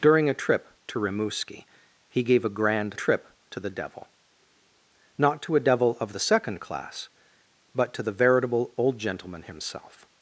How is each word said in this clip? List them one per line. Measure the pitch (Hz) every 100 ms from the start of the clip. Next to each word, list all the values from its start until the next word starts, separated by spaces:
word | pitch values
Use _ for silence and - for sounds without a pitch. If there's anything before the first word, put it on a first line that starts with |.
During | 151 156 147
a |
trip | - - 107 - _ -
to | 120
Rimouski | 101 101 107 - - - _ _ _ _ _
he | 127
gave | 120 123
a | 110
grand | 101 107 107 104
trip | - - 113 - _ _
to | -
the | 95
devil, | 92 76 - - _ _ _ _ _ _ _ _ _ _ -
not | 143 156
to | -
a | 156
devil | 131 127 123 117
of | 107
the | 101
second | - 220 - 92
class, | - 71 65 - - _ _ _ _ _ _ 131
but | 120
to | -
the | 107
veritable | 101 123 127 123 120 123 -
old | 127 120
gentleman | 107 92 90 85
himself. | - 80 - - - - _ _